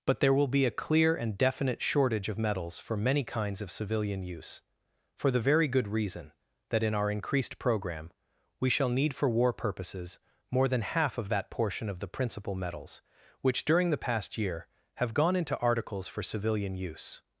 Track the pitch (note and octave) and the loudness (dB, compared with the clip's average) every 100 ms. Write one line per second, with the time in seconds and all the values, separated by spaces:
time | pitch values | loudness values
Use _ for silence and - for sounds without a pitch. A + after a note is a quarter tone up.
0 | - C3 C3+ C3+ C#3 C#3 C3 - - D#3+ | 0 2 4 4 4 4 2 0 2 4
1 | D#3+ E3 A#2 G2+ C3 - C3+ - - D3 | 4 2 -2 2 2 2 -2 0 0 2
2 | C3 A2 G2+ G2+ A2 G2+ E2+ - - G#2+ | 4 2 -2 -2 0 0 -4 -8 -4 0
3 | A#2 C#3+ A#2+ A#2 G#2 G2 G2+ - G2+ A2 | 2 0 0 -2 -2 -2 -4 -4 0 0
4 | G#2+ F#2+ F2+ E2+ - - _ _ _ _ | 0 -2 -4 -6 -6 -8 _ _ _ _
5 | _ _ C#3 B2 A2+ D#3 D#3 B2+ G#2+ A2 | _ _ 0 2 2 2 4 2 2 0
6 | G#2 F2+ D2+ _ _ _ _ A2 A2 G#2+ | 0 -4 -8 _ _ _ _ 0 2 2
7 | G#2 G#2 - C#3 - - B2+ A2 F#2+ D#2+ | 0 -2 0 0 0 -2 0 0 -2 -6
8 | E2 _ _ _ _ _ C3 - B2+ B2 | -10 _ _ _ _ _ 0 2 2 2
9 | D3 - C3+ A#2 B2 - G#2+ - F#2 F#2+ | 0 2 0 4 2 2 -4 -2 -4 -4
10 | F2 - _ _ _ B2+ C3 B2 G#2 E3 | -6 -8 _ _ _ 0 2 0 -2 -2
11 | D3 - G2 G#2 - - A2 - A2 F#2 | -2 -2 -2 -2 -2 -2 -2 -2 -6 -4
12 | F#2+ - B2 - G#2 F#2+ F2+ E2 C#2+ - | -8 -4 -2 -2 -4 -4 -4 -6 -8 -10
13 | _ _ - _ C3 - - E3 F3+ D3 | _ _ -20 _ 0 0 2 2 2 0
14 | - A#2 - - G2 E2 - _ _ - | 0 -2 -2 -2 -2 -2 -8 _ _ -4
15 | A#2+ A#2 E3 F#3 E3 C#3 A#2+ A#2 - G2 | 0 2 2 2 -2 0 2 2 -2 -6
16 | F#2+ - G2 A2 G#2+ A2 G2 F#2+ F#2 D2+ | -4 -4 -2 0 0 0 -2 -4 -4 -4
17 | - - _ _ | -6 -6 _ _